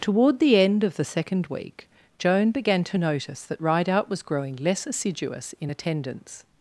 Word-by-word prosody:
Toward 245 +6 +4
the 275 -9 +7
end 200 +3 +5
of 195 -8 0
the 150 - -2
second 175 +4 -3
week, - - -11 0.3
Joan 195 +5 +3
began 215 -7 +1
to 195 - -3
notice 145 -6 -2
that 155 - -8
Rideout 175 +5 +1
was 195 -4 -5
growing 140 -3 -4
less 180 +8 -1
assiduous 195 - -5
in 150 -2 -6
attendance. 145 -3 -7
180 Hz, 175 wpm, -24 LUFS, 155-205 Hz, 0.3 s, the